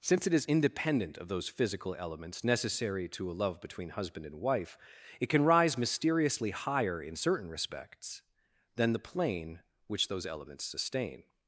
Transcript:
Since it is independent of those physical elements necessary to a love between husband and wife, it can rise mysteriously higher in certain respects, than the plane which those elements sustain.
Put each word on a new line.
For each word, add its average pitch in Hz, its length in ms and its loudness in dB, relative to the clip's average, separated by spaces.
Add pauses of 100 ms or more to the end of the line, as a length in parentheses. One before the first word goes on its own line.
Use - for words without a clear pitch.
Since 180 220 4
it 175 80 4
is 151 140 4
independent 147 720 2
of 87 100 -10
those 90 220 -2
physical 98 500 0
elements 82 460 -6
necessary 104 640 0
to 92 200 -6
a 85 60 -4
love 92 240 0
between 85 320 -10
husband 85 340 -6
and 76 140 -12
wife, 110 400 -2 (400)
it 127 100 -2
can 147 140 6
rise 165 340 6
mysteriously 139 760 2
higher 101 520 0
in 80 140 -8
certain 123 320 0
respects, - 720 -10 (540)
than 117 160 4
the 113 80 -2
plane 87 600 -4 (260)
which 104 200 -2
those 92 180 -4
elements 73 380 -8
sustain. - 600 -6 (220)